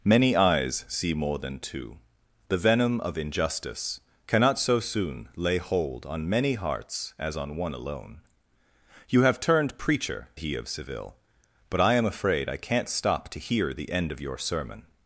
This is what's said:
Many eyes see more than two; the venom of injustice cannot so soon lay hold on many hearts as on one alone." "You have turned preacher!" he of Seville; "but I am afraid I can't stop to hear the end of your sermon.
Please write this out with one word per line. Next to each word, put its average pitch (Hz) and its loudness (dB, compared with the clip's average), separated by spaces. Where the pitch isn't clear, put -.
Many 117 6
eyes 80 4
see - -2
more 73 -2
than 67 -8
two; 60 -12
the 95 2
venom 117 4
of 80 -4
injustice 76 -4
cannot 123 4
so 123 2
soon 76 -4
lay 87 2
hold 78 -2
on 80 -4
many 123 0
hearts 76 -6
as 78 -4
on 73 -6
one 82 -4
alone." 62 -8
"You 123 6
have 131 4
turned 156 2
preacher!" 65 -4
he 76 -4
of 58 -6
Seville; 58 -10
"but 90 0
I 104 6
am 117 4
afraid 85 0
I 69 -6
can't - -2
stop - -2
to - -12
hear 85 0
the - -6
end 87 0
of 69 -8
your 67 -6
sermon. 67 -6